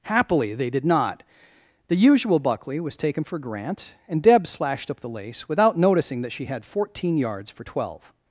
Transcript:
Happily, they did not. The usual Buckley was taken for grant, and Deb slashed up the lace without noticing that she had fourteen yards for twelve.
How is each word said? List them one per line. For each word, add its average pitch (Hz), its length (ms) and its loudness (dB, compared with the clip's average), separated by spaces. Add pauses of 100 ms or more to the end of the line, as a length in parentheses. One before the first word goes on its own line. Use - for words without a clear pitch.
Happily, 170 500 0
they 120 160 -4
did 131 160 -4
not. 147 380 0 (640)
The 170 80 0
usual 220 440 6
Buckley 135 400 -4
was 160 160 -8
taken 156 280 -4
for 175 140 -8
grant, 123 580 -8 (120)
and 156 160 -4
Deb 220 240 6
slashed 139 460 -6
up - 100 -8
the 123 80 -10
lace 113 400 -12
without 180 280 2
noticing 165 440 2
that 120 120 -8
she 135 120 -10
had 113 200 -8
fourteen 180 520 -4
yards 107 320 -4
for - 160 -16
twelve. 95 500 -8 (180)